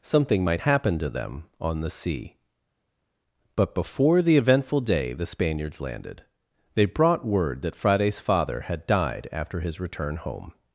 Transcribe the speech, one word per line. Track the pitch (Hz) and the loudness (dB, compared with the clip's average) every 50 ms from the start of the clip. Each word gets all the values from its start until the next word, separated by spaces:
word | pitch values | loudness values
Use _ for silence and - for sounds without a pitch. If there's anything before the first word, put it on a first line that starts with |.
Something | _ - - 151 143 - 113 95 92 | _ 2 2 2 4 4 2 2 2
might | 87 85 | 2 0
happen | 85 - 143 143 139 - 107 87 | 0 2 0 0 2 2 0 0
to | 78 80 69 | 0 -2 -2
them | 57 64 53 52 62 76 80 _ _ _ | -4 -6 -6 -6 -10 -12 -14 _ _ _
on | 90 82 80 78 | -4 -4 -2 -2
the | 80 80 | -4 -6
sea. | - - - 90 78 62 53 - _ _ _ _ _ _ _ _ _ _ _ _ _ _ _ _ _ _ _ _ _ _ _ _ _ | -6 -6 -4 -4 -4 -4 -8 -12 _ _ _ _ _ _ _ _ _ _ _ _ _ _ _ _ _ _ _ _ _ _ _ _ _
But | - 98 - - | 0 0 0 0
before | 92 90 - - - 135 151 170 180 | -4 -4 -4 -2 2 2 4 4 4
the | 170 170 160 | 4 6 4
eventful | 143 117 127 127 135 135 - 147 143 | 4 6 6 4 4 2 0 -2 -2
day | 123 113 92 76 65 62 | 0 2 0 0 0 -2
the | 62 71 85 | -4 -6 -6
Spaniards | - - - 95 80 78 76 76 76 - - | -6 -2 -2 0 0 0 -2 -4 -6 -6 -8
landed. | 69 65 58 52 50 50 50 - _ _ _ _ _ _ _ _ _ _ _ | -8 -8 -8 -8 -10 -14 -14 -16 _ _ _ _ _ _ _ _ _ _ _
They | 110 104 | 2 2
brought | 98 - - 156 165 170 - - | 2 4 2 2 2 2 0 -2
word | 113 101 95 85 73 64 67 | 0 0 2 2 0 -2 -4
that | 76 82 - | -6 -6 -6
Friday's | - - 107 98 101 104 104 101 | 0 2 2 4 4 2 0 0
father | - - - 98 87 73 67 58 60 | -2 0 2 2 2 2 0 -4 -8
had | - - 87 80 - | -6 -6 -6 -6 0
died | - 107 95 82 65 58 50 - - | 0 2 2 2 0 -4 -6 -10 -8
after | - 78 78 - - 85 | -8 -8 -8 -6 -6 -4
his | 82 85 78 - | -4 -4 -4 -6
return | 90 87 - - 78 73 78 | -8 -8 -6 -6 -4 -4 -4
home. | 80 - 76 57 50 - 78 - _ _ _ | -6 -6 -8 -8 -8 -12 -14 -18 _ _ _